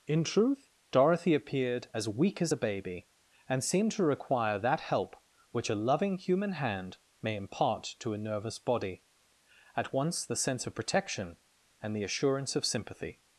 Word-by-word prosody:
In 155 +3 +3
truth 260 - +2 0.2
Dorothy 165 +6 +6
appeared 130 -4 0
as 110 0 -2
weak 175 - +1
as 165 -2 +2
a 155 - 0
baby, 95 -3 -3 0.4
and 130 0 +1
seemed 205 +4 +3
to 200 -4 +1
require 115 -7 +1
that - - +2
help - - -1 0.4
which 120 0 -2
a 110 - +1
loving 155 - +2
human 190 +2 +1
hand 100 - -3 0.3
may 110 -1 -1
impart 100 -1 -1
to 110 - -3
a 105 - -5
nervous 105 0 -5
body, 105 -7 -2 0.7
at - - -2
once 160 +6 0
the 120 - -4
sense 130 -4 +1
of - - -7
protection 110 - -1 0.4
and 110 0 -5
the 105 -1 -2
assurance 135 +6 +1
of - - -1
sympathy. - - -3
130 Hz, 165 wpm, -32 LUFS, 105-170 Hz, 0.7 s, Dorothy